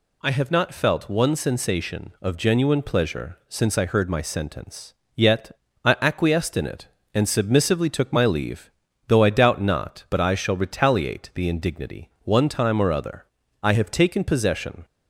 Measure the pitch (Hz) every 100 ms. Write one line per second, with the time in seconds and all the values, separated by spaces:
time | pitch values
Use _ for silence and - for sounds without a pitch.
0 | _ _ 139 131 131 170 - - 117 80
1 | - 101 131 151 147 123 - 90 - 85
2 | 92 _ 98 82 113 117 139 147 139 95
3 | 78 - 65 - _ - 113 104 92 107
4 | 92 82 - - 73 - - - - _
5 | _ - 110 113 - - _ _ 117 -
6 | 143 - 160 160 - - 73 - - _
7 | _ 104 104 - 101 135 - 175 165 -
8 | 127 120 120 78 60 60 - _ _ _
9 | - 113 107 107 123 - 101 78 - -
10 | _ 90 90 95 - 92 95 - 139 117
11 | 67 50 - - 87 85 82 73 67 53
12 | - _ - 110 143 - 117 110 98 73
13 | - - _ _ _ _ 104 107 104 -
14 | 175 202 - 143 104 80 - - 82 _